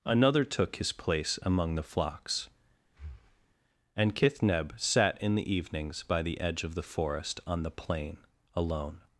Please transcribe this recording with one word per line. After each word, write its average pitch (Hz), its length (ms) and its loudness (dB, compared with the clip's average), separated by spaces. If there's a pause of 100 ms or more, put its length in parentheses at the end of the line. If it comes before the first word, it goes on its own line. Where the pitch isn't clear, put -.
"Another 135 380 6
took - 340 0
his - 140 -2
place - 520 0
among 87 320 2
the 80 80 -2
flocks, - 680 -4 (1400)
and 107 220 2
Kithneb 90 640 2
sat - 420 2
in 104 140 2
the 101 180 0
evenings 78 480 -4
by 82 200 0
the 82 180 -4
edge 85 240 -2
of 82 120 -6
the 87 60 -2
forest 76 640 -4
on 87 160 0
the 80 100 -4
plain, 80 460 -6 (360)
alone. 80 480 -2 (180)